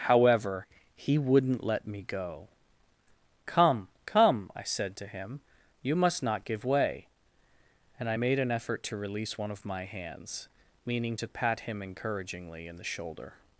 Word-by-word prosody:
However, 115 -6 +6 0.3
he 140 +1 +2
wouldn't 130 -3 +4
let 110 0 -1
me 100 -2 -8
go. 90 -2 -7 1.0
"Come, 160 - +5 0.2
come," 205 - +6
I - - -9
said 95 -1 -1
to 100 - -9
him, 105 +8 -10 0.4
"you 145 +2 0
must 180 0 +4
not 110 -4 -1
give 110 -2 -4
way," 140 +2 +2 0.9
and 120 - -3
I 110 - 0
made 125 +4 +2
an 130 -2 +1
effort 115 -1 -2
to 110 - -4
release 105 +2 -4
one 105 -1 -4
of 100 0 -11
my 95 -2 -5
hands 95 -4 -8 0.4
meaning 115 -2 -1
to 115 +1 -5
pat 115 -1 -1
him 110 -4 -6
encouragingly 90 -4 -7
in 85 0 -13
the 90 - -15
shoulder. 85 -2 -7
110 Hz, 160 wpm, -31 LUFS, 95-125 Hz, 1.0 s, However